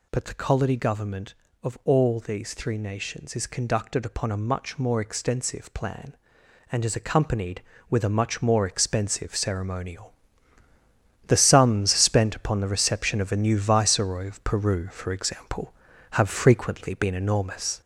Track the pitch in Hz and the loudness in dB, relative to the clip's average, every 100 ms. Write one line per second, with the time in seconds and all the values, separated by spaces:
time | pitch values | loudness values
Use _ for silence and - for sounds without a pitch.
0 | _ - - - - 135 135 123 117 104 | _ -6 -6 -10 0 2 4 0 -2 -2
1 | 104 98 101 - _ _ 127 - - 131 | -4 -6 -10 -18 _ _ -10 -4 2 4
2 | 127 113 - 104 107 - - 107 104 98 | 4 0 -4 -6 -6 -8 -6 -4 -6 -6
3 | - - 143 120 - - 120 113 - 135 | -10 -10 -10 -8 -6 -4 0 -2 0 -4
4 | 113 - 117 104 107 135 - - 127 117 | -4 -4 -2 -2 -2 -2 -4 -4 0 0
5 | 107 - - 123 - - - - 104 - | -2 -4 -2 -2 -4 -8 -12 -8 -8 -8
6 | 139 - _ _ _ _ _ 123 113 - | -14 -18 _ _ _ _ _ -2 -2 -4
7 | - 156 151 117 90 87 - - _ 120 | 0 2 2 -2 -4 -8 -14 -20 _ 0
8 | 104 107 117 - 117 113 95 - - 110 | 2 2 0 0 2 2 2 -2 0 0
9 | 104 - 87 - - 95 95 92 90 87 | -2 -4 -6 -4 -4 -4 -4 -6 -8 -12
10 | - _ _ _ _ _ _ _ _ _ | -18 _ _ _ _ _ _ _ _ _
11 | _ _ - - - 139 127 104 101 - | _ _ 0 4 6 8 6 4 2 2
12 | - 120 110 - - 104 98 101 - 104 | 4 4 2 -2 -4 -2 0 0 -2 -2
13 | - 107 95 104 107 107 101 110 104 - | -2 -2 -2 0 2 2 4 4 4 0
14 | 98 90 98 - - 107 104 92 87 - | 0 -4 -8 -6 -2 0 2 0 -2 -8
15 | 90 95 - - - - - _ _ - | -6 -4 -6 -8 -10 -8 -8 _ _ -20
16 | - - 101 - 135 117 - 95 - 92 | -6 0 0 6 6 6 2 -6 -8 -2
17 | 98 92 98 104 95 - - - | -2 0 0 0 -2 -6 -8 -6